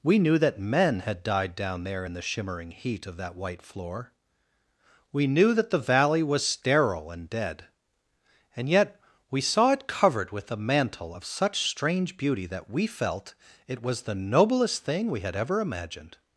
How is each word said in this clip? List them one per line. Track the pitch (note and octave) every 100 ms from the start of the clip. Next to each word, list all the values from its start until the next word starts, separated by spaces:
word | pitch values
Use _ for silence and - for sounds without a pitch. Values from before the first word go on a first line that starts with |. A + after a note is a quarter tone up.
We | D#3 G#3
knew | E3 D#3+
that | D3+ G#2
men | G2+ C#3+ F#3 G#2
had | A2 F2+
died | G#2+ G2 F#2+
down | E2+ G2 F2+
there | F2+ F#2+
in | F#2
the | F2
shimmering | - - F#2+ F2 E2
heat | E2 B2+ G2+
of | G2 F2
that | F2+
white | F2+ F#2 F2
floor, | - G2+ F2 G2 B2 _ _ _ _ _ _ _ _ _ _
we | C#3+
knew | C#3 C#3+ G#3+
that | A3+ A3
the | E3+
valley | B2 B2+ D3 D#3+
was | D3+ C#3+
sterile | - - B2+ D3 B2+ E2 D#2+
and | E2+ E2
dead, | A2+ G2 D#2 - _ _ _ _ _ _ _ _
and | - C3
yet | F#3 G3+ - _ _ _
we | C3+
saw | - - B3
it | C4+ -
covered | - G3 A#2 F#2
with | G#2 -
a | A2
mantle | G#2+ C#3+ B2 - E2
of | F2
such | - - G3+ - -
strange | - D3 F#3 F3+ -
beauty | C#3 A#2+ F2+
that | F#2 -
we | A#2+ G#3+
felt | - G#2 F2+ - - - _ -
it | B2+
was | B2 A#2+
the | - G2
noblest | F#2+ C3 G#3+ B3+ A#3 -
thing | - E3 A3+
we | A#2+
had | F#2
ever | F2+ B2 G3+
imagined. | G3 F2 E2+ - D#2+ - _